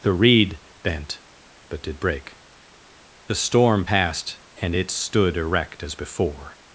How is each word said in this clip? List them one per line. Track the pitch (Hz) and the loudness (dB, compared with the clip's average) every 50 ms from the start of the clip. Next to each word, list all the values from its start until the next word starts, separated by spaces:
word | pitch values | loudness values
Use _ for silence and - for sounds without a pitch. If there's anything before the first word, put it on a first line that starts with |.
The | - 104 92 | 2 0 2
reed | 87 107 123 120 113 104 95 85 - - - - - - | 4 6 6 8 6 4 2 -2 -12 -16 -20 -20 -8 -6
bent, | 92 80 78 76 - - - - - - - - - - - - - | -6 -6 -6 -8 -12 -14 -16 -16 -20 -20 -20 -20 -20 -20 -20 -14 -12
but | 73 73 - | -12 -10 -10
did | - 73 71 | -10 -10 -4
break; | - 90 76 - - - - - - - - - - - - - - - - - - - - - - | -4 -4 -4 -4 -10 -16 -20 -20 -20 -20 -20 -20 -20 -20 -20 -20 -20 -20 -20 -20 -20 -20 -20 -20 -8
the | - 107 | -6 -4
storm | - - - - 120 123 120 107 101 90 | -4 -2 2 4 4 6 6 4 2 2
passed, | - 104 98 92 85 78 - - - - - - - - | 2 2 2 2 0 -2 -6 -10 -12 -14 -16 -20 -20 -10
and | - - 90 85 | -6 -4 -2 -2
it | 92 92 - | -2 -2 -4
stood | - - - - - 110 98 90 82 | -6 -8 -8 0 2 2 2 2 0
erect | 87 80 80 90 87 78 - - - - | -2 -2 0 -2 -2 -2 -4 -10 -14 -12
as | 76 - | -12 -10
before. | - 78 - - - 95 76 71 69 69 - - - - - | -12 -12 -10 -2 -2 -2 -2 -2 -8 -16 -18 -18 -20 -20 -20